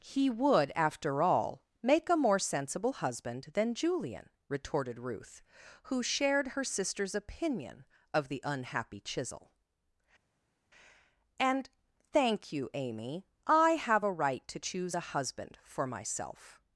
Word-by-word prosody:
"He 275 0 +2
would, 245 - +4
after 155 -2 +1
all, 180 - +3 0.2
make 300 +7 +4
a 345 - +6
more 215 -9 +5
sensible 180 - -1
husband 125 - -5
than 225 +3 +1
Julian," 335 +7 -2 0.2
retorted 135 -3 -3
Ruth, 120 0 -10 0.4
who 260 -3 -2
shared 280 +3 +3
her 275 0 -3
sister's 200 -4 -1
opinion 210 - -5 0.3
of 150 -3 +2
the 135 -2 -6
unhappy 125 -7 -4
Chisel. 100 - -7 1.9
"And, 260 0 +2 0.4
thank 235 - +2
you, 140 -4 -4
Amy, 130 - -6 0.2
I 320 +2 +8
have 220 -10 +3
a 205 - +2
right 140 -8 -1
to 165 - -9
choose 180 -1 -4
a 175 -1 -4
husband 140 -7 -4
for - - -4
myself. - - -7
190 Hz, 130 wpm, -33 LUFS, -, 1.9 s, I